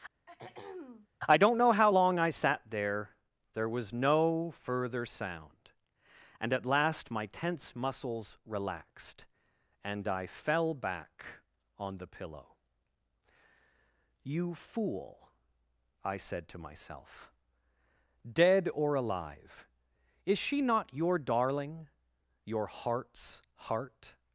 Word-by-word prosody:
I 150 - +11
don't 220 +4 +7
know 240 0 +8
how 215 -1 +7
long 185 -2 +6
I 165 0 +4
sat - - +1
there 105 -1 -3 0.4
there 110 0 -2
was 115 -2 -4
no 160 +6 +3
further 125 -3 -3
sound 85 -9 -9 0.7
and 115 +3 +1
at 130 - -2
last 145 +2 +2
my 105 -2 -3
tense 165 - -5
muscles 120 -4 -5
relaxed, 100 -6 -8 0.6
and 100 +1 -5
I 95 -2 -2
fell 160 - 0
back 90 - -7 0.5
on 95 -1 -7
the 90 0 -12
pillow. - - -14 1.7
"You 170 +5 -3
fool!" 200 +6 -7 0.7
I - - -3
said - - -7
to - - -15
myself; - - -16 0.9
"dead 175 - +5
or 150 0 +1
alive, 95 - -5 0.6
is 195 +2 +3
she 285 0 +1
not 225 - +2
your 170 +5 +1
darling, 140 +5 -1 0.6
your 110 -1 -3
heart's - - -6 0.3
heart? - - -6
130 Hz, 110 wpm, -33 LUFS, 105-165 Hz, 1.7 s, I